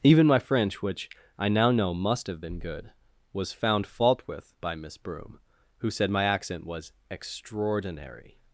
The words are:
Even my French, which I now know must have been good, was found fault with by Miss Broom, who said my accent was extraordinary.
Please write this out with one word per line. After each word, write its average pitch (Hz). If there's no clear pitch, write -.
Even 156
my 139
French, 113
which 98
I 101
now 110
know 101
must 101
have 82
been 85
good, 80
was 95
found 104
fault 123
with -
by 85
Miss 78
Broom, -
who 110
said 101
my 98
accent 92
was 82
extraordinary. 95